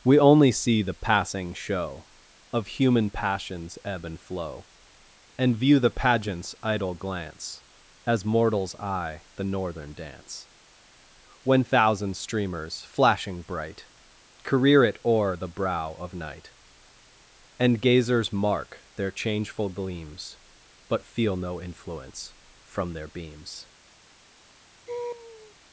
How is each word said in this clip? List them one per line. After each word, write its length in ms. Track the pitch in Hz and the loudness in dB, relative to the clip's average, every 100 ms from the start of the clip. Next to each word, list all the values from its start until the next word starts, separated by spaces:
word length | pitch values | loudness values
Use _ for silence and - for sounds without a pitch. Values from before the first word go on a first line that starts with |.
We 140 | 127 143 | 6 8
only 340 | 143 151 139 | 10 10 8
see 300 | - - 110 | 4 2 2
the 140 | 95 | 0
passing 580 | 90 - 104 98 98 90 | -4 2 2 2 -6 -8
show 540 | 90 - 95 82 69 - - - _ _ | -10 -4 -4 -4 -8 -18 -20 -20 _ _
Of 280 | 117 104 - | -4 -4 0
human 320 | 135 120 107 | 4 4 2
passions' 680 | - 101 98 - 90 85 - | -2 -4 -4 -6 -10 -10 -10
ebb 180 | - 92 | -10 -8
and 160 | 82 80 | -10 -12
flow; 460 | - 92 78 65 - - - _ - _ _ - | -8 -8 -6 -10 -16 -20 -20 _ -20 _ _ -2
And 180 | 127 | 0
view 240 | 113 131 143 | 2 4 4
the 120 | 120 | 4
pageant's 640 | - 127 117 104 87 - - | 2 0 0 -2 -6 -10 -8
idle 320 | 110 107 95 | -4 -2 -4
glance 680 | 87 95 90 78 - - - _ - - _ - | -6 -6 -8 -10 -14 -16 -16 _ -20 -20 _ -2
As 180 | 117 | -2
mortals 480 | 104 113 113 107 95 | 2 2 2 0 -4
eye 480 | - 101 95 82 78 - | -6 -6 -4 -6 -10 -16
the 80 | - | -6
northern 500 | 98 98 92 80 73 | -4 -2 -4 -8 -12
dance, 540 | 73 76 67 - - - _ _ _ _ _ - - _ - | -12 -14 -16 -16 -16 -16 _ _ _ _ _ -20 -20 _ -8
When 200 | 127 131 | 2 2
thousand 540 | 127 127 110 101 98 92 | 4 4 4 2 -4 -6
streamers, 640 | - 110 98 85 80 - | -6 -4 -2 -6 -8 -12
flashing 600 | - - 127 101 104 90 | -10 2 2 2 -4 -10
bright, 440 | 82 85 78 - - _ _ _ _ - | -8 -8 -8 -14 -20 _ _ _ _ -16
Career 400 | - 131 135 143 | -2 2 6 6
it 140 | 117 - | 6 2
o'er 320 | 120 113 101 90 | 2 2 2 -2
the 120 | 90 | -6
brow 460 | 85 95 85 80 80 | -4 -2 -2 -6 -10
of 160 | 87 | -10
night. 380 | 90 78 71 - _ - - - _ _ _ _ _ - - | -8 -10 -12 -18 _ -20 -20 -20 _ _ _ _ _ -20 0
And 200 | 123 113 | 2 4
gazers 540 | 123 123 117 120 107 | 4 4 4 0 0
mark 480 | 98 104 90 - - - | 0 0 0 -4 -16 -16
their 160 | - 98 | -6 -6
changeful 580 | - 113 107 104 - 101 | -4 -4 -2 -4 -4 -6
gleams, 680 | 92 95 87 78 87 - - - _ _ _ _ | -4 -6 -8 -12 -14 -16 -18 -20 _ _ _ _
But 160 | 113 | -4
feel 320 | - - 110 92 | -4 -2 0 0
no 240 | 90 90 | -4 -8
influence 720 | 90 85 - 80 67 - - - - - | -10 -12 -12 -12 -12 -16 -18 -20 -20 -20
from 300 | _ - 90 | _ -6 -6
their 140 | 82 78 | -6 -10
beams." 600 | 90 80 76 78 - - _ _ _ _ _ _ _ _ _ _ _ - 480 480 480 466 440 427 _ _ | -12 -12 -16 -16 -18 -20 _ _ _ _ _ _ _ _ _ _ _ -10 -8 -8 -10 -16 -20 -20 _ _